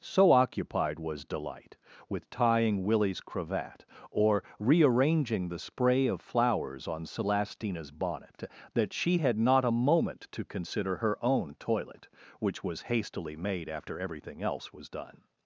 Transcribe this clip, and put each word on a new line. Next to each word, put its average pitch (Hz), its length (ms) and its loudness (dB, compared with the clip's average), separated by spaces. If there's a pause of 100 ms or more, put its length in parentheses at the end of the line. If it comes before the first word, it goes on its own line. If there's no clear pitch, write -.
So 190 280 6
occupied 92 680 2
was 78 260 -6
Delight 76 520 -8 (320)
with 95 220 -4
tying 113 520 2
Willie's 101 380 2
cravat 87 640 -6 (240)
or 104 340 2 (140)
rearranging 127 920 2
the 82 100 -4
spray 127 480 0
of 95 160 -2
flowers 85 640 -2
on 80 180 -4
Celestina's 101 840 -2
bonnet 78 580 -6 (240)
that 120 200 2
she 175 240 0
had 143 200 2
not 127 280 4
a 120 80 2
moment 123 580 0
to - 140 -6
consider 92 540 -4
her 107 280 0
own 113 340 0
toilet - 500 -4 (320)
which 98 220 -2
was 87 200 -4
hastily 92 540 -4
made 87 340 -4
after 78 280 -6
everything 82 440 -8
else 80 280 -4
was 76 200 -16
done. - 320 -10 (220)